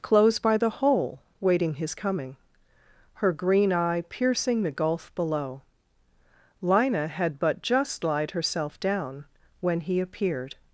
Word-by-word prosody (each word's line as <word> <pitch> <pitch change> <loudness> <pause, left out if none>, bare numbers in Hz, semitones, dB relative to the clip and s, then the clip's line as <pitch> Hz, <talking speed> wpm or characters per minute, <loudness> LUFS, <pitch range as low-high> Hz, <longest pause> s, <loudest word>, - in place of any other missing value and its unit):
Close 220 +1 +5
by 220 -1 +4
the 230 +1 +2
hole, 275 +3 +1 0.2
waiting 175 -4 +2
his 160 +1 -4
coming, 180 -10 -4 0.8
her 190 -3 +2
green 190 +4 +3
eye 170 0 +1
piercing 250 -1 +1
the 165 -6 -1
gulf 160 +3 -2
below, 150 -6 -3 1.0
Lina 195 - +3
had 165 -3 -3
but 155 0 0
just 265 -4 0
lied 150 -1 0
herself 165 -3 -2
down 150 -8 -3 0.4
when 175 -2 0
he 180 +2 -1
appeared. 170 -8 -4
175 Hz, 135 wpm, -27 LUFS, 155-205 Hz, 1.0 s, Close